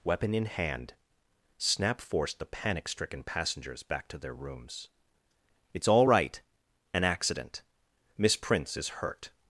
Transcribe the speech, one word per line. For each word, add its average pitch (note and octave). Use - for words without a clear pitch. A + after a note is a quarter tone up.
Weapon F2
in A2
hand, D2
Snap -
forced -
the -
panic -
stricken -
passengers C2+
back D2
to -
their C#2
rooms. B1+
"It's -
all A#2
right! G#2
An F2+
accident! E2+
Miss G#2+
Prince -
is -
hurt." -